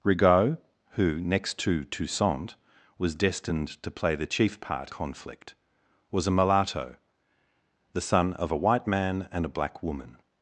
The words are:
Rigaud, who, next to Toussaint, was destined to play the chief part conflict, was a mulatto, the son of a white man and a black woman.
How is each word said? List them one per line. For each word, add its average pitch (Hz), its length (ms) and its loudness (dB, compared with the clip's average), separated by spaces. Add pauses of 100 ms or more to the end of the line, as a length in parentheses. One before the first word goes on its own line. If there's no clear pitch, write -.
Rigaud, 98 540 6 (340)
who, 82 280 0
next 90 400 -2
to 82 240 0
Toussaint, 78 720 -4 (420)
was 85 180 -2
destined 82 680 -2
to 82 80 -8
play 82 240 0
the 76 100 -6
chief - 340 0
part 67 320 -8
conflict, - 680 -12 (560)
was 92 160 0
a 98 40 2
mulatto, 92 640 2 (960)
the 90 80 -2
son 92 320 2
of 82 180 -4
a 80 60 0
white 107 300 0
man 95 440 -2
and 85 140 -2
a 73 40 -6
black 73 340 -6
woman. 73 340 -8 (240)